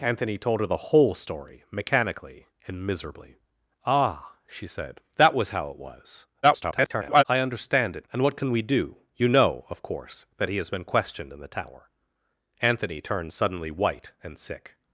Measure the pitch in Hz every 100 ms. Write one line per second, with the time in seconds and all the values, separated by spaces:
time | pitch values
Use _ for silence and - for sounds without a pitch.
0 | 123 117 117 104 120 110 101 87 - 156
1 | 127 87 - 80 65 64 _ 101 - 131
2 | 110 82 69 - _ _ - 92 98 92
3 | 76 - - _ _ _ _ _ - 139
4 | 127 78 - - _ - 101 - 71 -
5 | _ - 156 135 104 95 73 69 67 60
6 | - - - _ 143 - - - 139 113
7 | 92 147 139 127 131 120 - 135 110 82
8 | - 120 139 139 135 117 110 135 71 -
9 | _ _ 120 131 101 64 - - - 76
10 | 64 - - _ 101 101 85 95 90 120
11 | - - 71 71 71 - 80 64 _ _
12 | _ _ _ _ _ _ 120 117 87 78
13 | - 98 80 - 104 90 80 78 98 67
14 | - _ 87 76 - 82 - _ _